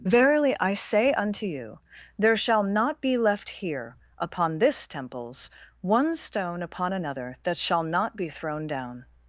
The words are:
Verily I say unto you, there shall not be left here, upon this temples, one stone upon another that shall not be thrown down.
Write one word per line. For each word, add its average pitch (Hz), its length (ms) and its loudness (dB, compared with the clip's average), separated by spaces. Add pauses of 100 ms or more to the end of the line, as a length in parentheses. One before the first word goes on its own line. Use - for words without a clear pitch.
Verily 262 560 4
I 190 140 0
say 226 400 2
unto 208 320 -2
you, 131 320 -8 (400)
there 220 180 4
shall 214 280 2
not 214 380 0
be 262 160 2
left 208 320 2
here, 139 460 -6 (220)
upon 170 400 -2
this 269 300 2
temples, 127 640 -6 (300)
one 254 340 2
stone 175 480 -2
upon 180 280 -4
another 135 520 -4
that 175 140 0
shall 170 260 2
not 175 340 -2
be 170 140 -6
thrown 156 360 -6
down. 127 380 -6 (240)